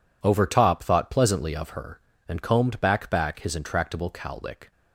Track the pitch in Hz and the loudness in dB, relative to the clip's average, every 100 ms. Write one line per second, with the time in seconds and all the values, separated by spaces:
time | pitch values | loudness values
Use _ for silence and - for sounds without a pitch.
0 | _ _ 98 104 95 - 107 85 - 87 | _ _ 2 4 4 4 4 2 2 0
1 | - 131 120 92 78 73 - - - - | 2 2 2 2 -4 -6 -8 -12 -12 -18
2 | _ _ - 87 - 117 123 - 95 101 | _ _ -10 -8 0 2 2 0 0 0
3 | - 90 76 - - 82 - 87 82 80 | -2 -2 -2 -6 -6 -6 -4 -4 -4 -6
4 | 87 - - - - - - _ _ | -6 -8 -10 -8 -12 -12 -20 _ _